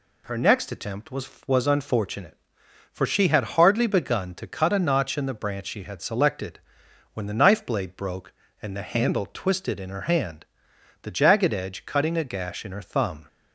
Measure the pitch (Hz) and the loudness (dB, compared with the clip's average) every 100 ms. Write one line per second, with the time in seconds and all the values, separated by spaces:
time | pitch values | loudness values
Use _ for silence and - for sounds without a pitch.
0 | _ _ - 117 151 254 - 117 104 98 | _ _ -8 0 4 4 0 -8 -8 -8
1 | - 131 - - - 131 127 143 - 120 | -8 -8 -8 -14 2 2 4 0 2 0
2 | 101 - 85 _ _ _ _ - _ - | 0 -6 -12 _ _ _ _ -20 _ -4
3 | 139 - 185 143 110 - 175 208 233 190 | -2 2 4 2 2 6 6 6 2 0
4 | 135 110 92 87 - - 165 196 165 135 | 0 -2 -2 -10 -12 -2 0 2 2 2
5 | 135 - 135 120 104 98 - 104 95 98 | 0 -2 -4 -4 -6 -6 -8 -10 -10 -10
6 | - 113 143 - 92 - _ _ _ _ | -6 2 2 0 -10 -10 _ _ _ _
7 | _ - 101 107 151 214 - 110 92 - | _ -6 -4 6 6 6 0 -4 -4 -6
8 | 98 92 - _ _ _ 104 98 92 113 | -6 -6 -10 _ _ _ -8 -8 -4 0
9 | 127 117 98 - 185 185 - 98 92 98 | 0 0 -4 -4 -2 -2 -4 -6 -6 -8
10 | 147 170 92 78 - _ _ _ _ _ | -2 -2 -2 -10 -20 _ _ _ _ _
11 | 110 - 147 202 190 104 95 - - 143 | -10 2 4 6 2 0 -4 -10 -4 -2
12 | 151 170 143 98 90 - 101 98 - 139 | 0 -2 -4 -6 -6 -8 -10 -10 -4 0
13 | 104 76 78 _ _ | 0 -4 -14 _ _